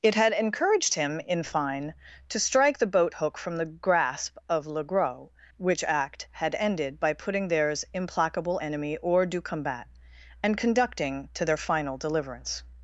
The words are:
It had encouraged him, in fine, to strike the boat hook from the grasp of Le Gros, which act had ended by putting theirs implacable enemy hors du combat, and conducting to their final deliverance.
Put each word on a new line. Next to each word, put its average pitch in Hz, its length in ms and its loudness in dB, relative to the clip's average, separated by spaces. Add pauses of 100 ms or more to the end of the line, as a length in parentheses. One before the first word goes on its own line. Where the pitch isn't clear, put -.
It 214 120 4
had 220 180 4
encouraged 254 600 2
him, 151 240 -2
in 175 240 -2
fine, 143 500 -2 (360)
to 220 100 -4
strike 277 400 4
the 233 80 4
boat 175 260 4
hook - 240 -2
from 170 200 -6
the 165 100 -2
grasp 160 680 0 (140)
of 156 160 0
Le 151 180 -4
Gros, 143 460 0 (300)
which 180 240 0
act 147 480 -2
had - 240 -2
ended 160 440 -2
by 156 140 2
putting 196 360 -2
theirs 151 440 2
implacable 175 680 0
enemy 147 400 -4
hors 175 240 2
du 175 160 -4
combat, 143 460 -6 (540)
and 208 140 0
conducting 208 760 0
to - 100 -4
their 156 140 2
final 147 400 -2
deliverance. 135 680 -4 (200)